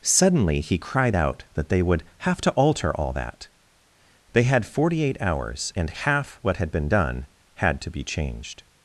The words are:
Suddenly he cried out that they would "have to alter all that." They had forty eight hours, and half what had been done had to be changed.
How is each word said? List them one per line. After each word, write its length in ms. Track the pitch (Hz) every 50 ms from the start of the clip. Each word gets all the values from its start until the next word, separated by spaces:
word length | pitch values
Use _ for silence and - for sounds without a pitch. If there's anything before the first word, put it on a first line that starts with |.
Suddenly 600 | - - - - 180 196 180 151 101 82 73 71
he 160 | 71 - 98
cried 380 | 82 - - - 135 131 123 101
out 300 | 87 78 67 62 - - _ _
that 140 | - 78 -
they 120 | 95 92
would 220 | 87 87 90 78 - - _ _
"have 200 | - 185 180 -
to 100 | - 185
alter 420 | - 131 135 156 147 - - 78 -
all 160 | - 73 65 64
that." 340 | 67 60 58 - _ - - _ _ _ _ _ _ _ _ _ _ _ _ _ _ _ _ -
They 100 | 120 120
had 220 | 127 135 123 107
forty 380 | - - - 151 170 170 160 151
eight 180 | 139 - -
hours, 520 | 107 92 80 69 60 57 60 - - - -
and 140 | 95 82 78
half 500 | - - - 143 143 143 139 - - -
what 160 | - 95 90
had 120 | - 92 78
been 200 | - 85 73
done 380 | 73 107 104 80 64 62 62 67 - _ _ _ _ _
had 240 | - 107 87 73 69
to 80 | - -
be 140 | - 71 65
changed. 600 | - - 87 76 67 57 60 64 - - - _ _ _ _